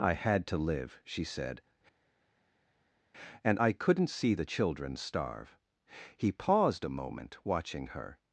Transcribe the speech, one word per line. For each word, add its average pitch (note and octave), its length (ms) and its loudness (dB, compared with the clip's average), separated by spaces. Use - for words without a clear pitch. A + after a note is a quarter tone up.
"I F2+ 100 4
had G2 340 2
to F2+ 100 -2
live," D#2 460 -2
she - 200 -6
said; B1+ 380 -6
"and G#2 160 4
I A2+ 160 4
couldn't F3+ 380 4
see A#2 240 2
the E2 120 2
children D2 540 0
starve." B1 600 -6
He G#2 160 2
paused F#3 540 4
a C2+ 140 -4
moment, B1+ 460 -10
watching E2 420 -2
her. - 320 -12